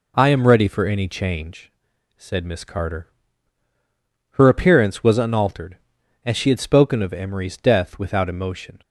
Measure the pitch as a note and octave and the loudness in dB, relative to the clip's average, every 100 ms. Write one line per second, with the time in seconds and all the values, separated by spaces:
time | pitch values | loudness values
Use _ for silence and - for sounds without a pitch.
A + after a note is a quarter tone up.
0 | _ - C3+ C#3 B2 A#2 G2+ - G2 G#2 | _ 0 2 4 6 6 4 0 -2 -2
1 | F#2 - F#2+ E2 D#2+ - - _ _ _ | -6 -6 -6 -6 -10 -16 -20 _ _ _
2 | _ _ - F#2+ F2 E2 - - E2 D#2+ | _ _ -8 -8 -8 -12 -10 -8 -6 -8
3 | - _ _ _ _ _ _ _ _ _ | -14 _ _ _ _ _ _ _ _ _
4 | _ _ _ - C3 B2 F3+ D#3+ G#2 - | _ _ _ 4 4 4 4 4 2 0
5 | A#2 A2 A2+ A2+ G2+ - F2+ - _ _ | 0 0 -2 -2 -2 -6 -18 -20 _ _
6 | _ _ A#2+ A#2+ C#3 B2+ - C#3+ C#3+ A#2+ | _ _ -8 -4 -2 -2 2 2 2 -2
7 | F#2+ F2+ F#2+ G2 F#2 - B2+ G#2+ - - | -6 -8 -8 -8 -8 -2 0 0 -2 -8
8 | G2 G2+ F2+ F2+ F#2 F#2 - F#2+ _ | -6 -4 -4 -6 -8 -10 -16 -20 _